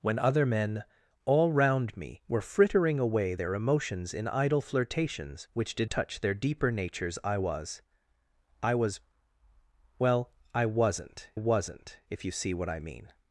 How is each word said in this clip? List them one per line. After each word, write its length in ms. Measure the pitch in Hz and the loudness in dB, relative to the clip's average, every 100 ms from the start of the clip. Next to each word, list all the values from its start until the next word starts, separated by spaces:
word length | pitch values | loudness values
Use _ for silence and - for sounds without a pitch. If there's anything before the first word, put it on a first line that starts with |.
When 160 | 110 113 | 0 2
other 300 | 127 147 135 | 2 2 2
men 360 | 110 107 107 - _ _ _ | 2 0 -4 -8 _ _ _
all 260 | - 147 165 | 2 4 4
round 440 | 143 139 135 117 | 4 4 4 -2
me 280 | - 69 - - | -6 -12 -12 -4
were 140 | 117 | -4
frittering 580 | - - 202 196 165 143 | -2 4 6 6 2 2
away 360 | 120 110 92 | 2 2 0
their 200 | 90 87 | -2 -2
emotions 600 | 101 110 147 - 92 90 | -2 0 0 0 -6 -6
in 140 | 90 110 | -6 -4
idle 320 | 131 143 147 | -2 0 0
flirtations 880 | - 131 120 - 160 - 73 69 - | 0 -2 0 -2 -4 -6 -10 -12 -6
which 220 | 117 110 | -4 -4
did 160 | - 113 | -2 -2
touch 300 | - - - | -2 -4 -4
their 140 | 101 | -2
deeper 380 | 101 135 151 131 | 0 -2 0 0
natures, 460 | 110 90 - 87 85 | 0 -4 -4 -6 -4
I 140 | 101 101 | -2 -2
was... 460 | 92 76 76 - _ _ _ _ _ _ _ _ | -2 -4 -8 -14 _ _ _ _ _ _ _ _
I 120 | 110 | 0
was... 260 | 123 110 95 _ _ _ _ _ _ _ _ _ _ | 2 0 -2 _ _ _ _ _ _ _ _ _ _
well, 340 | 127 123 123 _ _ | 2 2 0 _ _
I 100 | 123 | 0
wasn't 680 | 117 110 110 98 - - - | 0 4 2 0 -10 -18 -12
wasn't, 680 | - 113 110 90 76 - - _ | -4 2 2 0 -14 -20 -20 _
if 120 | 104 | -8
you 80 | 95 | -6
see 220 | - 101 | -6 -4
what 160 | 90 87 | -4 -4
I 100 | 82 | -6
mean." 320 | 80 62 - _ _ | -10 -14 -18 _ _